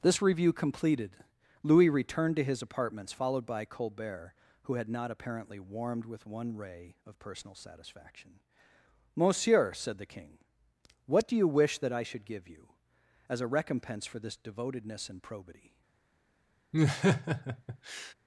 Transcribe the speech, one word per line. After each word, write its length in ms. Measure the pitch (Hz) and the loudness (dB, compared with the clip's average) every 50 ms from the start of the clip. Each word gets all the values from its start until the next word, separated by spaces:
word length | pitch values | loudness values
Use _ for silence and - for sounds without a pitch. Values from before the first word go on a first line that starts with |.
| - | 6
This 180 | 175 180 - | 4 4 6
review 300 | 202 190 185 156 175 170 | 4 4 4 6 4 4
completed, 640 | 165 - 170 147 - - - 160 151 120 110 95 - - - _ _ _ _ _ _ _ | 4 4 -2 -2 0 0 2 2 2 2 -2 -10 -12 -20 -20 _ _ _ _ _ _ _
Louis 260 | - 147 156 170 180 | 4 8 8 10 10
returned 480 | 165 143 139 123 - - 165 160 160 160 | 8 6 2 0 0 -2 0 0 2 2
to 60 | 156 139 | 0 0
his 200 | 135 135 120 123 | 0 -2 -4 -6
apartments, 500 | - - - 123 113 107 107 98 - - | -6 -4 -2 -2 -2 -4 -8 -12 -12 -6
followed 320 | - 131 131 135 131 117 | -4 -2 0 0 -2 -4
by 200 | 117 117 107 110 | -4 -6 -6 -6
Colbert, 680 | _ - - 120 110 101 107 110 107 95 87 85 87 _ _ _ _ _ _ _ | _ -6 -6 -6 -6 -6 -8 -8 -8 -8 -10 -12 -16 _ _ _ _ _ _ _
who 100 | - 131 | -4 -2
had 160 | 120 113 107 | -2 -2 -4
not 220 | 117 120 120 120 | -4 -6 -6 -6
apparently 480 | 113 - - 123 117 113 110 - 101 101 | -8 -8 -8 -6 -6 -6 -8 -10 -14 -14
warmed 460 | 95 95 101 113 120 120 120 117 110 | -14 -10 -8 -6 -4 -4 -4 -6 -6
with 200 | 113 113 104 - | -8 -12 -14 -12
one 320 | 107 107 113 117 117 113 | -12 -10 -8 -8 -8 -8
ray 380 | 104 104 95 90 87 87 87 87 _ _ | -8 -10 -12 -12 -14 -18 -20 -20 _ _
of 140 | 110 101 _ | -20 -20 _
personal 340 | - 107 95 - - 104 92 | -14 -14 -14 -14 -14 -16 -18
satisfaction. 880 | - - - 82 80 80 - - 82 76 - - - - - - _ _ _ _ _ _ _ _ _ _ _ _ _ _ _ _ | -18 -18 -18 -18 -18 -20 -20 -20 -20 -20 -20 -20 -20 -20 -20 -20 _ _ _ _ _ _ _ _ _ _ _ _ _ _ _ _
"Monsieur," 580 | - 165 196 180 - - 226 226 196 123 95 85 | 4 4 4 4 2 4 6 6 6 6 2 -2
said 260 | - - 123 107 95 | -6 -8 -8 -8 -8
the 80 | 101 | -12
king, 320 | - - - 80 73 - _ _ _ _ _ _ _ _ _ _ - _ _ _ | -14 -14 -18 -18 -18 -20 _ _ _ _ _ _ _ _ _ _ -20 _ _ _
"what 220 | - 139 202 220 | 2 4 4 4
do 80 | - 247 | 4 2
you 120 | 226 196 | 4 4
wish 300 | 165 139 147 151 147 - | 6 6 6 6 4 4
that 160 | - - 123 123 | -2 -4 -4 -2
I 80 | 120 | -4
should 240 | 117 - - 117 104 | -6 -6 -10 -12 -10
give 220 | - 110 101 87 | -10 -12 -12 -12
you, 260 | 87 82 76 - _ _ _ _ _ _ _ _ _ _ _ _ | -16 -20 -20 -20 _ _ _ _ _ _ _ _ _ _ _ _
as 140 | - 123 120 | -6 -4 -4
a 60 | 127 | -2
recompense 580 | 117 131 151 160 - 147 120 - - 117 104 - | 0 0 -2 0 0 -4 -4 -4 -6 -8 -8 -8
for 140 | - - 113 | -10 -10 -10
this 180 | 104 113 - | -10 -10 -10
devotedness 720 | - _ 113 101 110 120 131 131 123 107 110 110 104 - - | -10 _ -12 -8 -6 -6 -6 -6 -8 -10 -10 -10 -10 -12 -12
and 120 | 98 90 | -12 -14
probity?" 540 | - - 113 104 90 92 - - _ _ _ _ _ _ _ _ _ _ _ _ _ _ _ _ _ _ _ _ _ _ - 160 156 143 143 - - 190 143 - - 170 151 - - 135 120 - _ - 123 _ _ - - - - - - _ _ | -12 -12 -12 -12 -12 -16 -20 -20 _ _ _ _ _ _ _ _ _ _ _ _ _ _ _ _ _ _ _ _ _ _ 2 4 4 4 4 4 4 4 4 4 0 -4 -4 -4 -4 -10 -10 -10 _ -16 -16 _ _ -16 -14 -14 -14 -16 -18 _ _